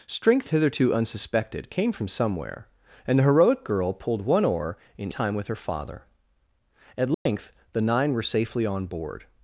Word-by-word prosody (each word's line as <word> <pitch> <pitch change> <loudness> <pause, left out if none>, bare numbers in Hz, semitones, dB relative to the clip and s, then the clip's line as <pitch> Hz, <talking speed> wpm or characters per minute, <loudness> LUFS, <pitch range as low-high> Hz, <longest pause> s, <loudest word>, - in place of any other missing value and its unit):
Strength 245 +4 +3
hitherto 150 -5 +3
unsuspected 110 0 -2
came 205 +6 0
from 110 - -6
somewhere, 95 -3 -3 0.4
and 130 - +4
the - - +5
heroic 160 - +6
girl 95 -3 -1
pulled 115 0 -4
one - - +3
oar - - -1 0.2
in 100 -2 -7
time 105 +3 -2
with 105 -1 -5
her 110 - -4
father. - - -8 0.9
At 130 +1 0
length 110 -9 -2 0.2
the 115 - 0
nine 120 +6 +2
were 115 -3 -1
safely 115 +1 0
on 95 -2 -3
board. 80 -3 -9
115 Hz, 165 wpm, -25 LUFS, 100-135 Hz, 0.9 s, heroic